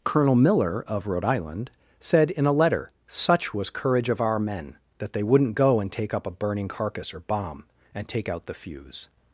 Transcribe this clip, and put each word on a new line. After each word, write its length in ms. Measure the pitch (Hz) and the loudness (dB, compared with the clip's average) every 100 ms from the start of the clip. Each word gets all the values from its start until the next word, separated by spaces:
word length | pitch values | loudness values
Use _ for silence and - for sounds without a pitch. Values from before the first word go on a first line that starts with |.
Colonel 320 | - 151 143 | 2 2 4
Miller, 480 | 123 143 202 92 98 - | 6 6 4 0 -4 -6
of 200 | 107 104 | -6 -4
Rhode 180 | 90 | -2
Island, 460 | 107 127 80 80 127 _ _ _ | 0 -2 -4 -10 -12 _ _ _
said 320 | - 165 156 | 2 4 4
in 140 | - | 2
a 60 | 143 | 0
letter 400 | 143 160 92 67 _ _ | 2 2 0 -6 _ _
"Such 460 | - - 175 - | 2 4 4 0
was 160 | 104 98 | -4 -6
courage 400 | - 135 127 120 | -4 0 0 0
of 120 | 110 | 0
our 180 | 113 110 | 0 0
men, 380 | 104 98 71 - _ _ | -2 -4 -10 -18 _ _
that 160 | 110 | -6
they 100 | - | -4
wouldn't 320 | 104 135 135 | 4 4 4
go 240 | 107 139 117 | 2 2 2
and 120 | 98 | -2
take 220 | - 107 | -6 -4
up 120 | 104 | -4
a 60 | 98 | -6
burning 360 | 90 104 104 98 | -6 -4 -2 -6
carcass 460 | - 107 - - | -6 -6 -4 -8
or 60 | - | -8
bomb, 460 | - 107 90 71 - _ _ | -4 -4 -4 -12 -18 _ _
and 140 | 101 104 | -12 -6
take 220 | 113 101 | -6 -4
out 160 | 85 - | -6 -8
the 80 | |
fuse!" 560 | 117 92 71 69 - - _ _ | -14 -12 -14 -12 -14 -14 _ _